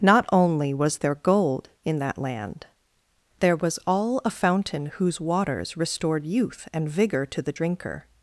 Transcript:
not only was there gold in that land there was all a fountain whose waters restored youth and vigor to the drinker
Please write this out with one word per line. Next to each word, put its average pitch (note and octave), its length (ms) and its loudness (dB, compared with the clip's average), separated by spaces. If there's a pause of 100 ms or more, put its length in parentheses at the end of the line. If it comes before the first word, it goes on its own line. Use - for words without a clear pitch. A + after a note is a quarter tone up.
not G3 280 8
only D#3+ 420 4
was D3 240 0
there C#3+ 180 0
gold F3 540 2 (160)
in D#3 140 -2
that C#3 180 -4
land A#2 480 -8 (760)
there F3 160 4
was E3 300 -2
all G#3+ 400 0
a A3+ 40 0
fountain F3+ 580 0
whose F3 340 -2
waters D#3+ 560 -2
restored D#3+ 480 -2
youth G3+ 480 -2
and D#3+ 160 -2
vigor D3+ 380 0
to - 140 -6
the D3 120 -4
drinker E3 560 -4 (160)